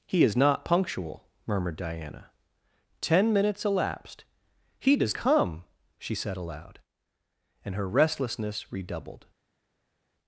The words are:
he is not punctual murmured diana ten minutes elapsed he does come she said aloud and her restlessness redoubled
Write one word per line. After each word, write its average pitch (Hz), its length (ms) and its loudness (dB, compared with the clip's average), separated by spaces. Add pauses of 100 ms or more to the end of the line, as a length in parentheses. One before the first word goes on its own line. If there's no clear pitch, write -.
he 175 180 4
is 110 120 4
not 139 300 4
punctual 170 600 -2 (180)
murmured 90 300 0
diana 82 560 -8 (680)
ten 208 320 2
minutes 208 320 0
elapsed 180 600 -2 (520)
he 285 180 4
does 120 200 0
come 117 500 0 (340)
she - 160 -6
said 98 220 -4
aloud 82 440 -8 (840)
and 95 120 -4
her 101 120 -2
restlessness 113 840 0
redoubled 90 540 -8 (1040)